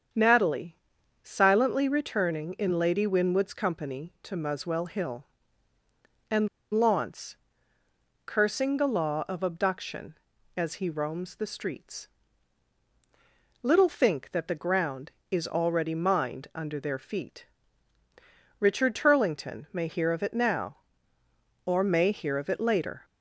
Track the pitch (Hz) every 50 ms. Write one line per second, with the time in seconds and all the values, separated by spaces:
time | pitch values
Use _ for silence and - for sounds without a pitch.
0 | _ _ _ 226 220 226 240 240 208 165 143 120 131 175 - _ _ _ _ _
1 | _ _ _ _ _ - - - 196 190 196 214 254 262 - 277 277 269 277 294
2 | 294 - - 214 185 170 160 156 151 165 185 - 208 180 180 170 170 175 175 196
3 | 208 208 190 180 180 180 180 190 196 - - - 226 190 165 - 156 139 131 135
4 | 156 175 _ _ - - 196 170 151 147 147 135 - 175 165 165 175 170 - 214
5 | 175 139 120 123 143 _ _ _ _ _ _ _ _ _ _ _ _ _ _ _
6 | _ _ _ _ _ _ 220 214 214 208 _ _ _ _ 214 220 233 226 202 156
7 | 120 90 - - - - - _ _ _ _ _ _ _ _ _ _ _ _ _
8 | _ _ _ _ _ - - 220 208 208 - - 269 269 277 277 285 277 233 175
9 | 160 156 147 156 - - 190 160 180 - 170 170 202 190 185 - - - - -
10 | - - - _ _ _ _ _ _ _ _ 175 170 160 - - 196 175 151 151
11 | 151 151 160 175 180 180 - _ 214 - - - - 190 139 - _ _ - -
12 | - _ _ _ _ _ _ _ _ _ _ _ _ _ _ _ _ _ _ _
13 | _ _ _ _ _ _ _ _ _ _ _ _ - 240 311 370 381 330 - -
14 | 277 220 165 131 - - - 175 160 - 170 151 - 175 185 190 175 147 135 131
15 | 139 - _ _ _ _ 190 175 160 - - 170 170 170 170 170 160 160 160 165
16 | 170 185 196 170 135 120 - 131 135 - _ 160 160 151 151 147 131 147 135 131
17 | - - - 190 139 - _ - - _ _ _ _ _ _ _ _ _ _ _
18 | _ _ _ - _ - _ _ _ _ _ _ 208 202 185 - 262 254 220 -
19 | - 302 294 277 226 175 151 - - - - 110 151 _ - 180 165 160 - 180
20 | 160 165 165 165 202 208 - 233 240 233 180 131 92 101 139 _ _ _ _ _
21 | _ _ _ _ _ _ _ _ _ _ _ _ _ 180 180 180 196 202 175 165
22 | 175 196 208 - - 147 139 139 143 - 185 - 220 226 220 180 151 - - -
23 | - _ _ _